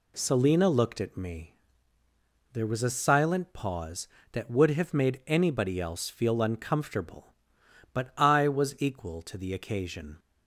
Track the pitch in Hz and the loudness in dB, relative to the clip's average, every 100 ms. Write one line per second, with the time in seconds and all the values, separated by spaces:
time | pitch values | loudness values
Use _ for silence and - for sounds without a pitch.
0 | _ - - 131 135 165 190 127 117 - | _ -8 0 4 4 6 4 4 2 -2
1 | 95 - 90 82 80 _ _ _ _ _ | -8 -6 -8 -8 -12 _ _ _ _ _
2 | _ _ _ _ _ 117 110 113 123 - | _ _ _ _ _ -4 -2 0 -2 0
3 | - 143 156 180 180 - 101 87 80 85 | 2 4 4 -2 -6 -8 -6 -6 -6 -12
4 | - _ _ 120 - 120 156 147 180 147 | -14 _ _ -10 -2 4 4 4 -2 0
5 | 131 127 - 160 180 123 95 90 85 85 | 0 -2 -2 2 2 0 -2 -2 -4 -6
6 | - - 117 117 110 113 - 151 147 107 | -10 -2 0 2 0 -2 -2 -2 -2 -6
7 | 85 - - _ _ _ _ - - 127 | -8 -16 -20 _ _ _ _ -20 -8 -8
8 | 127 - 143 147 147 139 139 135 139 127 | -8 2 4 6 4 2 -2 0 -4 -4
9 | 92 82 - 92 92 95 - 104 90 85 | -10 -10 -10 -8 -6 -6 -4 -4 -4 -8
10 | 76 78 _ _ | -12 -16 _ _